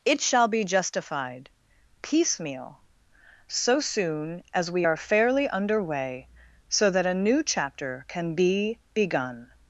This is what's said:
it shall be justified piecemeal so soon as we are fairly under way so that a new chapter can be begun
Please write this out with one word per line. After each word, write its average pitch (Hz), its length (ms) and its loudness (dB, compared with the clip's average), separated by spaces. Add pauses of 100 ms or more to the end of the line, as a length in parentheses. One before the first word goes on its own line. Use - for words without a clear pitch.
it 294 160 2
shall 240 280 4
be 220 160 0
justified 151 840 -4 (540)
piecemeal 147 800 -2 (680)
so - 320 2
soon 165 720 -4
as 175 200 -2
we 175 160 2
are 160 100 4
fairly 240 540 2
under 202 340 0
way 135 460 -6 (400)
so 208 220 2
that 180 160 2
a 185 80 2
new 220 280 2
chapter 139 640 -4
can 170 280 -6
be 196 440 2 (140)
begun 131 580 -2 (200)